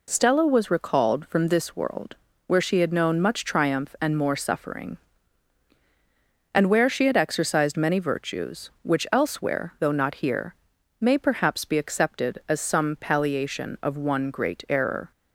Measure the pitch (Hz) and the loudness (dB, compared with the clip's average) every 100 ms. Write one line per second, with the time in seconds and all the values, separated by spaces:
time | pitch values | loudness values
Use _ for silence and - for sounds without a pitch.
0 | - - 240 285 320 254 202 165 - 143 | -6 2 4 4 4 2 2 -2 2 2
1 | 113 131 165 165 165 170 - - 76 - | 4 2 0 -2 2 0 -2 -6 -6 -6
2 | - - _ _ - 180 175 190 170 170 | -12 -18 _ _ 0 0 2 0 2 2
3 | 165 165 196 233 - 170 143 135 139 - | 2 2 0 0 -2 0 2 0 -6 -4
4 | 156 151 143 143 - 90 - - - - | -2 0 0 -2 -2 -4 -6 -12 -12 -14
5 | _ _ _ _ _ _ _ _ _ _ | _ _ _ _ _ _ _ _ _ _
6 | _ _ _ _ _ - 190 220 254 - | _ _ _ _ _ 2 4 4 4 2
7 | 269 220 156 - 160 156 147 160 156 185 | 2 2 0 -2 0 2 2 0 0 0
8 | 165 - - 90 69 - - _ - 165 | -2 -4 -4 -6 -8 -10 -18 _ -2 -2
9 | - 240 294 - - - 175 _ 147 147 | 2 2 2 -2 -4 -4 -6 _ 0 0
10 | 139 - 143 120 - _ _ _ _ _ | -2 -2 -2 -2 -6 _ _ _ _ _
11 | 233 277 - 240 156 - - 151 147 - | 2 2 2 2 0 -2 -2 -2 -2 -2
12 | 160 - 123 - - 156 - 170 151 151 | -2 0 -4 -4 -4 -4 0 0 0 -4
13 | - 147 147 135 139 - 127 - 147 143 | -2 0 0 -2 -6 -6 -10 -6 -6 -4
14 | 143 135 135 135 90 - - 139 131 - | -2 -2 -4 -4 -4 -4 -4 -2 0 -4
15 | - _ _ | -8 _ _